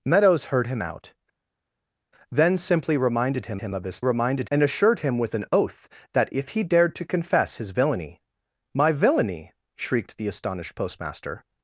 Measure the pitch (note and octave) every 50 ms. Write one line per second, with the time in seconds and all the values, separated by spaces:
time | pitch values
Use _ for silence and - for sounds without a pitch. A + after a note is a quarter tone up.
0 | _ C3+ D#3 G3 G#3+ F#3+ F3 D3+ - - C#3 B2+ A#2 A#2+ C3 A#2 F2+ E2 D2+ -
1 | - - _ _ _ _ _ _ _ _ _ _ _ _ _ _ _ _ _ _
2 | _ _ _ _ - _ B2 C3 D#3 F3 F#3 F3 - - F3+ E3 - - D#3 C3+
3 | B2+ B2 A#2 A#2 B2 C3+ C#3 B2 - - G#2+ G2 A2 G2+ G2 F#2 F2 F#2+ F2+ -
4 | - B2+ A#2+ A#2+ A#2 B2 C3+ C3+ B2+ - C#3+ D3 D3 C3+ - - G3+ A3 A#3 -
5 | - C#3 B2 A#2+ A#2+ A2 - G#2+ - _ - G3+ C#3+ - - - - _ - -
6 | - _ - B2+ A2 - - C3 C3+ - - A3 G#3 E3+ F3 E3+ E3+ E3+ - -
7 | E3 - - F3 E3+ - - D#3 G#2 - - - A2+ G2 F#2 A2 C3 D#3 B2+ F#2
8 | D#2+ D2 - _ _ _ _ _ _ _ _ _ _ _ _ - D3 D#3+ D#3 C#3
9 | F3 B3 D#4+ D4 C3 G2+ F2+ D#2+ D#2+ - _ _ _ _ _ - - - C3+ A#2+
10 | G#2 - - - G#2+ G2+ F#2+ - - G#2 F#2 F2+ E2 - - - G2+ F2+ - _
11 | E2+ D2+ D2+ - - C#2+ D2 - _ _ _ _